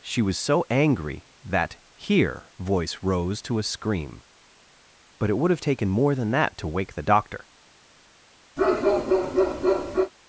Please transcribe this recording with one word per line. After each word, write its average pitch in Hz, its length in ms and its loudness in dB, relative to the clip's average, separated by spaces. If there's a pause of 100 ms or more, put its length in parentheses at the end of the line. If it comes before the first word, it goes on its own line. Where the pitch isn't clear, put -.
She - 200 -2
was 95 120 2
so 160 360 0
angry 92 540 0 (200)
that 85 320 -2 (160)
here 123 640 0
voice 90 460 -2
rose 92 400 0
to 113 160 -2
a 107 40 -4
scream. 78 600 -6 (960)
But 104 100 0
it 101 80 2
would 165 140 2
have 165 100 0
taken 131 280 0
more 135 260 2
than 117 160 -2
that 139 260 0
to - 100 -8
wake 90 280 -4
the 78 80 -6
Doctor. - 440 2 (2750)